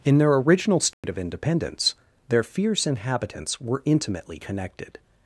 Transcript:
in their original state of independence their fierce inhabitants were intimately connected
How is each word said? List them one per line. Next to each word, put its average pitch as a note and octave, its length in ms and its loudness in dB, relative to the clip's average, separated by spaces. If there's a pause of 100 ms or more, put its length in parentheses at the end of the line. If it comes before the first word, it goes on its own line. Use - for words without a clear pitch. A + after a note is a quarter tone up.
in C#3+ 140 6
their D3+ 160 6
original D#3+ 460 4
state - 300 -4
of F#2 100 -8
independence F2+ 720 -4 (360)
their A#2+ 120 4
fierce G3+ 460 -2
inhabitants A#2 720 -4
were B2 240 -4
intimately G2 540 0
connected - 580 -10 (280)